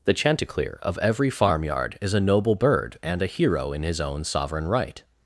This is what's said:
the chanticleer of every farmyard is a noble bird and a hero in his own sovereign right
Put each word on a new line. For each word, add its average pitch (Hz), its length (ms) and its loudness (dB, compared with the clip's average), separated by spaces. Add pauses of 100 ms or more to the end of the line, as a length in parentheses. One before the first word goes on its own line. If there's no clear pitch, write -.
the 101 80 4
chanticleer - 680 -2
of 90 160 -2
every 113 320 2
farmyard 78 720 0
is 101 120 -2
a 107 60 2
noble 101 360 4
bird 87 480 2
and 90 180 -2
a 95 60 -2
hero 80 440 0
in 76 120 -4
his 80 180 -2
own 73 220 -4
sovereign 78 420 -6
right 104 380 -4 (220)